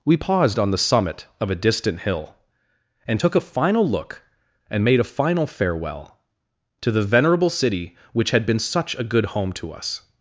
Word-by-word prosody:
We 160 +3 +5
paused 175 - +1
on 100 -2 +2
the 95 - 0
summit - - +1
of - - -2
a 95 - -1
distant 110 -1 0
hill - - -4 0.7
and 110 -2 -1
took 175 - +1
a 180 - +5
final 190 +5 +1
look - - -5 0.5
and 105 0 -1
made 125 +1 +5
a - - +2
final 155 +4 0
farewell 80 - -5 0.6
to 120 - +1
the 110 -1 +1
venerable 165 - +4
city 100 - -2 0.2
which 115 -1 +1
had 115 -2 +3
been 115 0 +1
such 135 +10 -1
a 125 - -4
good 115 -2 +1
home 95 -3 -4
to - - -9
us. - - -7
115 Hz, 190 wpm, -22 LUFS, 100-165 Hz, 0.7 s, We